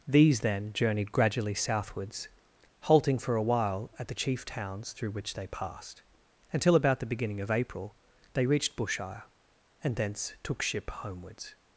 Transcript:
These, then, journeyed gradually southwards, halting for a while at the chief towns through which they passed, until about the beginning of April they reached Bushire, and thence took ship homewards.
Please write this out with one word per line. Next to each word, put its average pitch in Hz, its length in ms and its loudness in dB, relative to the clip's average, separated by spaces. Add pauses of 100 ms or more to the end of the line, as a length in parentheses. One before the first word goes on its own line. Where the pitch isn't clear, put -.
These, 143 340 8
then, 104 320 -2
journeyed 107 380 0
gradually 107 420 2
southwards, 104 720 -4 (540)
halting 143 380 6
for 120 160 -2
a 110 80 2
while 110 560 0
at 117 100 -8
the - 60 -8
chief - 340 -4
towns 98 460 -8
through 110 180 -6
which 101 240 -8
they 98 140 -8
passed, - 560 -10 (480)
until 170 240 4
about 139 240 4
the 120 60 -4
beginning 110 340 -4
of 98 100 -6
April 107 460 -2 (380)
they 127 120 2
reached 143 300 2
Bushire, 101 480 -4 (580)
and 123 140 -2
thence 104 480 -4
took - 180 -4
ship - 280 -4
homewards. - 640 -12 (200)